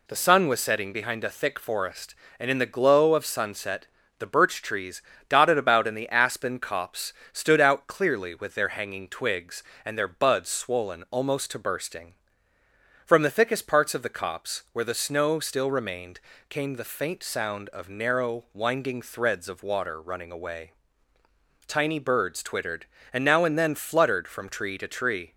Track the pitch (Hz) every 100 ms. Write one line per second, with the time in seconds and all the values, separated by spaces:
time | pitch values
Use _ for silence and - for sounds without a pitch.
0 | _ 107 - 185 170 120 - 107 98 104
1 | 110 113 107 - 143 - - 107 92 -
2 | - - - - 120 131 117 123 135 143
3 | 160 156 - - 107 101 101 98 - _
4 | _ _ 98 143 180 - - 104 92 90
5 | _ - _ 139 156 147 127 117 110 107
6 | 117 117 123 - 123 123 - 98 90 -
7 | - - - - - 156 139 139 - -
8 | 190 113 92 82 101 - 101 - 101 98
9 | 92 - 123 92 87 - - - 107 110
10 | 98 90 135 107 85 - - 123 101 85
11 | - 127 135 135 - 113 101 87 - 85
12 | 85 _ _ _ _ _ _ _ _ _
13 | - 160 147 170 226 208 - 151 151 147
14 | 120 - 90 82 - - _ 117 113 113
15 | - 143 147 156 - 135 135 135 104 90
16 | 90 87 _ - _ 151 139 127 110 -
17 | 151 185 - 123 107 104 101 95 90 101
18 | 117 127 123 117 _ 98 117 131 135 123
19 | - - 117 95 90 90 98 101 87 80
20 | 85 90 85 85 87 82 80 _ _ _
21 | _ _ _ _ _ _ - 151 151 156
22 | 131 127 92 - - 101 92 82 - _
23 | - 127 135 156 175 151 160 143 - 156
24 | 151 95 - - 95 - 101 95 101 -
25 | 123 98 85